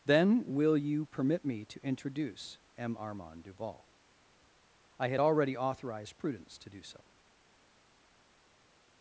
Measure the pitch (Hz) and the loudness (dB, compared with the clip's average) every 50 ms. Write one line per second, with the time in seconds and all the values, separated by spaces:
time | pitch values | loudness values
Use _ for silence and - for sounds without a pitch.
0 | _ - 143 156 175 196 226 247 208 - 131 139 151 156 156 147 143 147 147 151 | _ 6 6 8 8 8 6 4 2 0 0 4 4 4 4 4 2 2 0 0
1 | 156 - - - 131 135 160 175 - 139 120 104 110 - - - - 139 131 - | -2 -4 -2 0 2 2 2 2 0 -4 -4 -4 -8 -12 -14 -8 -4 -4 -4 -2
2 | - 139 135 147 156 120 90 - - - - - _ _ _ - 120 117 117 107 | -4 -8 -4 -4 -6 -6 -6 -12 -16 -16 -16 -20 _ _ _ -8 -6 -6 -6 -6
3 | 107 107 104 98 87 80 80 82 82 98 95 95 110 107 82 - - _ _ _ | -8 -8 -8 -10 -12 -14 -16 -16 -16 -18 -12 -10 -10 -10 -10 -12 -20 _ _ _
4 | _ _ _ _ _ _ _ _ _ _ _ _ _ _ _ _ _ _ _ - | _ _ _ _ _ _ _ _ _ _ _ _ _ _ _ _ _ _ _ -4
5 | 131 123 131 131 143 156 156 151 143 135 131 120 127 135 127 - - 123 110 107 | -2 0 2 4 4 4 4 4 2 0 0 -2 -2 -4 -4 -4 -8 -10 -8 -8
6 | 107 - - _ - 160 123 92 78 - - - - - 98 98 87 - - - | -10 -14 -12 _ -6 -6 -6 -6 -12 -18 -20 -18 -18 -16 -16 -16 -18 -18 -20 -20
7 | _ _ _ _ _ _ _ _ _ _ _ _ _ _ _ _ _ _ _ _ | _ _ _ _ _ _ _ _ _ _ _ _ _ _ _ _ _ _ _ _
8 | _ _ _ _ _ _ _ _ _ _ _ _ _ _ _ _ _ _ _ _ | _ _ _ _ _ _ _ _ _ _ _ _ _ _ _ _ _ _ _ _